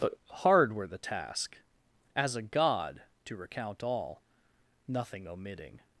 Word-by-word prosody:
But 475 -3 0
'"Hard 185 - +7
were 100 -3 -5
the - - -11
task, - - -4 0.6
as 140 -2 +2
a 115 - -4
god, 150 +9 +1 0.2
to - - -9
recount 105 +1 -8
all, 120 -1 -4 0.6
nothing 120 -7 -5
omitting." 95 +2 -12
120 Hz, 130 wpm, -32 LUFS, 100-140 Hz, 0.6 s, Hard